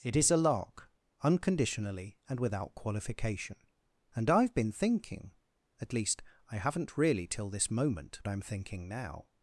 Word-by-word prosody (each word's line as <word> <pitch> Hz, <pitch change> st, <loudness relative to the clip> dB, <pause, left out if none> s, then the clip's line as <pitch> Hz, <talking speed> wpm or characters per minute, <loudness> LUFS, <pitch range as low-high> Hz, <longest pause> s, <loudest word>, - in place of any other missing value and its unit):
It 120 Hz, +1 st, -3 dB
is 150 Hz, +2 st, +8 dB
a 170 Hz, -, +7 dB
lark, 160 Hz, -2 st, +1 dB, 0.3 s
unconditionally 110 Hz, -, +1 dB
and 130 Hz, -2 st, -4 dB
without 105 Hz, -6 st, -2 dB
qualification. 110 Hz, -2 st, -5 dB, 0.6 s
And 115 Hz, 0 st, +2 dB
I've 235 Hz, +2 st, +6 dB
been 110 Hz, -2 st, +2 dB
thinking 105 Hz, -, -1 dB, 0.4 s
at -, -, -9 dB
least 105 Hz, -4 st, +1 dB, 0.3 s
I 110 Hz, -, -6 dB
haven't 145 Hz, +10 st, -2 dB
really 145 Hz, -, +4 dB
till 100 Hz, +3 st, -4 dB
this 100 Hz, +1 st, +1 dB
moment, 130 Hz, +4 st, -1 dB
I'm 100 Hz, -1 st, -3 dB
thinking 95 Hz, -3 st, -8 dB
now. 125 Hz, +5 st, -9 dB
110 Hz, 145 wpm, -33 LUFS, 100-145 Hz, 0.6 s, is